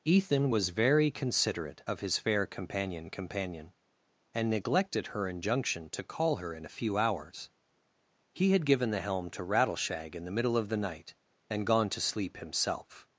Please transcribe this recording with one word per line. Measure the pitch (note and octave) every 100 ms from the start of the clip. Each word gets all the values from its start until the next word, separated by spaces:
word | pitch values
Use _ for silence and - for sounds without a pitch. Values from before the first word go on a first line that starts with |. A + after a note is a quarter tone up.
Ethan | D3+ F#3+ F#3+ C#3 C#3
was | A2 F#2+
very | F2+ A#2+ D3+ D3+
considerate | - B2+ - A2 F2+ D2+ - -
of | G2+
his | G2 -
fair | A2+ G#2+
companion | G2 - F#2 G2 G2 E2+ E2
companion, | - F#2 G2+ F#2 E2 D#2+ _ _ _ _ _ _
and | A#2 A2+
neglected | A2 A2+ D#3 G3 A2+ -
her | G#2+ F#2+
injunction | F2+ F#2 B2+ A#2+ F2 D#2+
to | -
call | - - E3 A#2+
her | F2
in | E2 D#2
a | -
few | A2+ G2+
hours. | A2+ F2 D2+ - - _ _ _ _ _ _ _ _
He | - F#3+
had | F#3+
given | C#3 C3+ A#2+
the | G#2
helm | G2+ F#2+ F2
to | -
Rattleshag | F2+ G#2+ B2 E2 - F2 D#2+
in | E2+
the | F2
middle | G2+ A#2+ A#2
of | G#2
the | G#2+
night, | G2+ - - - _ _ _
and | G#2+
gone | G#2 A2+ G#2
to | -
sleep | - G#2+ G2 -
himself. | E2 - - E2 - - -